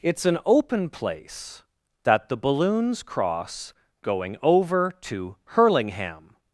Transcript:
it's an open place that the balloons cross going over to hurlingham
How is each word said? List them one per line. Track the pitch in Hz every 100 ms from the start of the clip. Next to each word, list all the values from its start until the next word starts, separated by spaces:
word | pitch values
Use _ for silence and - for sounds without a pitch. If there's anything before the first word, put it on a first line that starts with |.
it's | 165 170
an | 185 170 -
open | 269 285 226 175
place | - 104 80 - - - - _ _ _ _
that | - 107 -
the | 120
balloons | 135 139 185 220 240 233
cross | - - 95 82 - - - _ _ _
going | 110 95 92 104
over | 147 180 175 180 180 -
to | - 101 92 -
hurlingham | _ - 233 160 107 95 90 80 - _ _